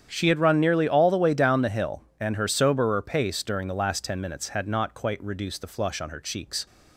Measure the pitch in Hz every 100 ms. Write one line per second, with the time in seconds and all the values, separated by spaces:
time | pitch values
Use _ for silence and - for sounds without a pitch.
0 | - - 170 156 160 156 160 165 156 143
1 | 175 185 170 143 131 131 120 107 87 50
2 | _ _ 107 107 104 - 135 135 117 101
3 | - 160 104 - - 98 95 92 98 95
4 | - 92 92 73 - 107 98 110 110 -
5 | 113 107 101 95 98 - 95 - 101 -
6 | 82 78 - 101 - - - _ _